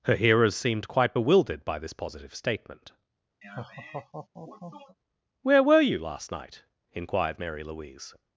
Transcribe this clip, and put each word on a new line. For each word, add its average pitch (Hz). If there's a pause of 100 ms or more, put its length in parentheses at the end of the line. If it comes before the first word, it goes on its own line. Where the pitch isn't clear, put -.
Her 117
hearers 113
seemed 110
quite -
bewildered 123
by 78
this 78
positive 78
statement. - (2500)
"Where 269
were 311
you 151
last 78
night?" 71 (300)
inquired 85
Mary 78
Louise. 76 (220)